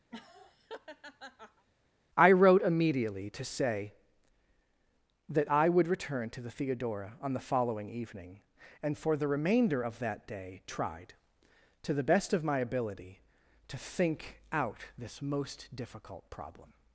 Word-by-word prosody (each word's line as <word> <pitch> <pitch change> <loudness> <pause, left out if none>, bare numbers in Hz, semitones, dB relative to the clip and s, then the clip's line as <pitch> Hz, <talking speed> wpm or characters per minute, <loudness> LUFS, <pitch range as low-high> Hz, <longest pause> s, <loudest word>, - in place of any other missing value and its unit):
I 180 - +10
wrote 190 0 +9
immediately 130 - 0
to 130 - -10
say 105 -4 -3 1.4
that 150 -1 0
I 150 +4 +5
would 175 -1 +5
return 140 -10 -3
to 125 - -12
the 120 - -10
Theodora 120 -6 -5
on 140 -1 -3
the 130 - -4
following 120 -6 -2
evening, 105 -5 -12 0.4
and 150 -1 -3
for 155 -1 0
the 145 0 -2
remainder 155 - +2
of 120 -1 -7
that 115 -4 -6
day 95 -4 -12
tried - - -7 0.7
to - - -2
the 145 -1 -1
best 180 - +2
of 185 -6 +2
my 145 -3 0
ability 105 -7 -5 0.5
to 135 - -9
think 160 +3 -4
out - - -3
this 120 +1 -13
most 140 -1 -6
difficult - - -14
problem. - - -16
130 Hz, 130 wpm, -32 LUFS, 110-155 Hz, 1.4 s, I